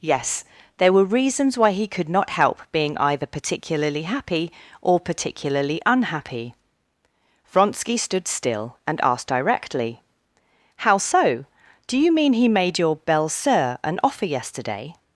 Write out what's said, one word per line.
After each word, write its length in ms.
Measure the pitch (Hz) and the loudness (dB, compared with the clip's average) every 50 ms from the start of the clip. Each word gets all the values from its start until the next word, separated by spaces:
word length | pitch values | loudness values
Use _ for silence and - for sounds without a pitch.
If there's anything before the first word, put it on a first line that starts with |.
"Yes, 420 | - 156 143 127 - - - - - _ _ - - _ _ | 2 0 0 0 0 -6 -8 -8 -10 _ _ -20 -20 _ _
there 140 | - 185 185 | 2 4 6
were 140 | 185 196 196 | 6 6 4
reasons 540 | 185 214 254 262 269 - - 277 269 247 247 | 4 2 2 2 0 0 2 0 0 2 4
why 120 | 220 214 | 2 2
he 160 | 185 190 220 | 2 0 -4
could 220 | 202 - 185 170 151 | -4 -4 -6 -4 0
not 220 | 170 196 - - | 0 0 0 0
help 320 | - 170 151 127 - - - _ | 2 2 2 2 2 -4 -14 _
being 260 | - 160 151 147 143 | -2 -2 -2 -2 -2
either 300 | - 139 143 147 139 143 | 0 0 0 0 -2 -6
particularly 720 | - - 147 - - 175 - - - 165 151 151 151 147 151 | -10 -10 -10 -6 -6 -6 -6 -6 -4 -4 -2 -2 -2 -4 -6
happy 500 | 160 175 233 285 - - 180 160 165 170 - - - - - - | -6 -6 -6 -8 -6 -4 -4 -4 -4 -6 -10 -18 -20 -20 -20 -4
or 180 | - - 180 170 | 0 2 2 2
particularly 800 | - - 165 - - - - - - 143 139 139 143 139 151 165 - | 0 -4 -6 -4 -6 -8 -8 -6 -4 -2 -2 0 0 -2 -4 0 2
unhappy." 720 | 220 247 254 233 - 165 147 - - 135 117 117 120 - _ _ _ _ _ _ _ _ _ _ _ _ _ _ _ _ _ _ | 2 2 2 0 -2 -4 -8 -8 -8 -12 -10 -12 -12 -16 _ _ _ _ _ _ _ _ _ _ _ _ _ _ _ _ _ _
Vronsky 520 | _ - 185 196 208 - - - - 240 | _ 4 4 4 4 2 -6 -6 -4 -4
stood 300 | 226 - - 202 185 180 | -4 -2 -4 -4 -4 -4
still 500 | - - - - 127 113 104 110 123 - _ _ | -6 -8 -4 -4 -4 -4 -4 -6 -10 -14 _ _
and 120 | - 156 - | -6 -2 0
asked 260 | - 135 123 123 - | 2 2 2 0 -2
directly: 760 | - 135 127 131 196 - - - - - 135 117 113 117 _ _ _ _ _ _ _ _ _ _ _ _ _ _ _ _ | -2 -2 0 0 0 -2 -2 -4 -6 -6 -4 -4 -4 -8 _ _ _ _ _ _ _ _ _ _ _ _ _ _ _ _
"How 200 | - - 226 196 | -2 2 2 2
so? 480 | 196 - - - 370 320 175 123 120 135 _ _ _ _ _ _ _ _ | 2 2 2 2 4 4 4 2 0 -4 _ _ _ _ _ _ _ _
Do 120 | - 240 262 | -4 0 2
you 120 | 302 349 | 2 4
mean 220 | 330 311 302 285 247 | 4 4 4 4 4
he 140 | 226 247 | 4 4
made 320 | 240 214 190 180 180 170 - | 4 4 2 2 0 0 0
your 160 | 170 160 156 | 0 0 0
belle 340 | 151 _ - 160 156 156 160 | -2 _ 0 2 2 2 -2
sœur 480 | - - - 285 254 180 139 123 123 - - | -4 -2 0 2 2 2 2 0 -2 -4 -6
an 160 | 156 170 - - | -6 -2 0 -2
offer 220 | 277 - - 220 | -2 -2 -2 -6
yesterday?" 680 | 170 143 127 - - - - 113 113 104 101 120 151 170 _ _ _ _ | -4 -4 -6 -6 -8 -12 -10 -8 -8 -8 -8 -12 -16 -18 _ _ _ _